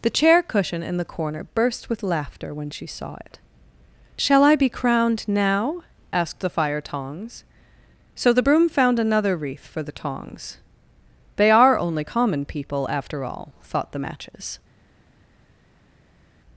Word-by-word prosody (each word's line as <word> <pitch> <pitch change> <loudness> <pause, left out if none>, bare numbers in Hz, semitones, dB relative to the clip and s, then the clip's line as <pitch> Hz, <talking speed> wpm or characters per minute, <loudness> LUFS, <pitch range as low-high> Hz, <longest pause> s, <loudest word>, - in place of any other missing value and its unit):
The 230 - +2
chair 325 +7 +6
cushion 200 - -2
in 175 +1 -5
the 175 - -2
corner 155 0 -6
burst 235 +1 -1
with 230 -2 -3
laughter 165 -7 -4
when 150 0 -8
she - - -10
saw - - -10
it. - - -18 0.8
'Shall 275 0 +5
I 295 +1 +8
be 275 -3 +2
crowned 230 -2 +1
now?' 205 - 0 0.3
asked 175 -2 -2
the 185 - -2
fire 150 -3 -1
tongs; 145 - -9 0.7
so 245 - +4
the 250 - +4
broom 305 +6 +5
found 250 -5 +3
another 215 -4 +2
wreath 145 -3 -8
for 155 - -6
the 150 - -10
tongs. 140 -2 -9 0.8
'They 210 +1 +5
are 250 +4 +8
only 160 -3 -3
common 195 -6 -1
people, 140 -2 -5
after 140 -1 -5
all/ 125 - -11
thought - - -5
the - - -6
matches. - - -10
200 Hz, 150 wpm, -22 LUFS, 150-240 Hz, 0.8 s, I